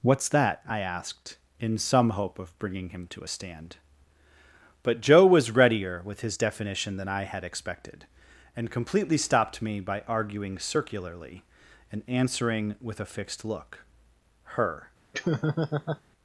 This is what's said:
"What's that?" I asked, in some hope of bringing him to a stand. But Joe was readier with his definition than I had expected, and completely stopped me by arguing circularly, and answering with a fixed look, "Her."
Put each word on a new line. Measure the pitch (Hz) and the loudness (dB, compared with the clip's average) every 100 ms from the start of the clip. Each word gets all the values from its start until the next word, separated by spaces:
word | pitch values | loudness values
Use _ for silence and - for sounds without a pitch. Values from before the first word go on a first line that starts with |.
"What's | 120 131 - | 4 4 2
that?" | 147 117 82 - | 2 2 -2 -6
I | 110 | -6
asked, | 92 87 - - - - _ _ | -4 -6 -8 -14 -18 -20 _ _
in | 113 110 | -4 -2
some | - 127 117 | 4 4 4
hope | 101 95 - | 0 -6 -8
of | 90 _ | -16 _
bringing | 101 92 90 | -8 -6 -10
him | 92 87 | -12 -14
to | - | -14
a | - | -12
stand. | - 95 80 85 - _ _ _ _ _ _ - - - _ | -10 -12 -14 -18 -20 _ _ _ _ _ _ -20 -20 -20 _
But | 120 117 | -2 0
Joe | 123 156 190 | 8 10 10
was | 175 113 | 8 6
readier | 113 123 113 92 87 | 6 8 6 -2 -8
with | 95 101 | -10 -8
his | 117 - | -8 -2
definition | 110 - 101 95 107 | -2 -2 -6 -6 -6
than | 98 98 | -6 -4
I | 98 | -4
had | 98 95 | -6 -8
expected, | 87 - - 87 - - - _ - - - | -10 -10 -10 -10 -14 -20 -20 _ -20 -20 -14
and | - 117 | -8 -6
completely | 123 120 202 165 156 | -6 -2 -2 2 0
stopped | - 123 107 - | 4 2 2 -2
me | 110 104 | -6 -4
by | 95 101 - | -4 -6 -2
arguing | 113 104 101 101 95 | -2 -2 -6 -6 -8
circularly, | - 156 - 104 90 85 71 92 _ _ - - _ | -2 -4 -4 -8 -8 -12 -14 -18 _ _ -20 -20 _
and | 107 - | -12 -4
answering | 127 127 - 117 110 104 104 | 0 0 0 -2 0 -4 -6
with | 117 104 | -10 -8
a | |
fixed | 101 - 98 - | -8 -8 -10 -8
look, | 110 95 - - - _ _ _ _ _ - | -6 -8 -8 -20 -20 _ _ _ _ _ -8
"Her." | - 104 76 - _ _ - - 143 156 156 156 147 - 151 _ _ | -2 -2 -2 -16 _ _ -6 -2 0 0 -2 -2 -4 -4 -8 _ _